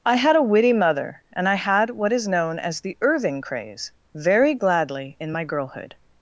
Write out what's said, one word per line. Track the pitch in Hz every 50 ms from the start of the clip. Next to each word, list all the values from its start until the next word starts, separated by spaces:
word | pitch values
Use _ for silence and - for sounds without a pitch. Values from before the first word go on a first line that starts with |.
| _
I | 240 247
had | 247 254 311 311
a | 320
witty | 285 220 208 214 226 247 240
mother, | 220 185 165 151 139 127 - - - _ _
and | - - 185
I | 190 202
had | 190 170 202 196 202 220 226
what | 247 214 208 208
is | 240 247 220
known | 202 185 175 165 160 160
as | 165 - 170 160 -
the | - 190 - _
Irving | - 277 320 302 233 160 139 139
craze | 135 - 139 120 104 107 101 - - - _ _ _ _ _
very | 151 147 175 196 220 269 302 302
gladly | 247 202 190 175 170 156 139 139 135 135 135 - _
in | 160 156
my | 160 165 165
girlhood. | 147 156 147 135 131 - 104 92 - - _ _ _ _ _